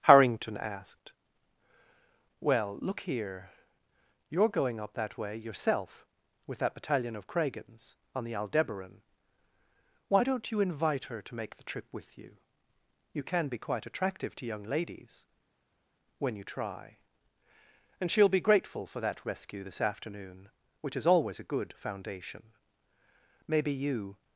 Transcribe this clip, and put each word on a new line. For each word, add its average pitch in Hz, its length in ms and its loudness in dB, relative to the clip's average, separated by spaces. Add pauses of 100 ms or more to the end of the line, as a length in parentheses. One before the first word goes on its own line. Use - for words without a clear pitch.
Harrington 123 520 8
asked. - 540 -10 (1300)
"Well, 113 420 2
look 185 200 -4
here; 98 500 -4 (800)
you're 196 200 4
going 131 300 0
up 107 140 -8
that 110 240 -4
way, 107 180 -4
yourself, 110 720 -2 (400)
with 131 120 -8
that 131 140 0
battalion 120 420 -2
of 104 120 -10
Kragans, 123 720 -4 (180)
on 123 80 -2
the 117 100 -6
Aldebaran. 101 680 -2 (1040)
Why 202 160 6
don't 254 280 -2
you 214 80 0
invite 156 460 2
her 113 160 -8
to - 140 -12
make 113 220 -6
the - 60 -20
trip - 280 -8
with - 260 -12
you? 107 200 -18 (760)
You 147 80 -4
can 170 260 0
be 123 120 -4
quite 117 260 -4
attractive 185 500 -4
to - 100 -10
young 110 180 -6
ladies, 117 600 -6 (920)
when 127 180 -2
you 101 80 -10
try, 104 540 -8 (1040)
and 175 100 -2
she'll 208 180 6
be 180 120 4
grateful 185 460 2
for - 120 -10
that 107 260 -2
rescue 98 380 -6
this 92 180 -8
afternoon, 101 680 -6 (320)
which 143 160 -6
is 120 80 -6
always 147 340 4
a - 120 -10
good 117 240 -2
foundation. 98 800 -10 (920)
Maybe 151 240 2
you 127 460 -4 (180)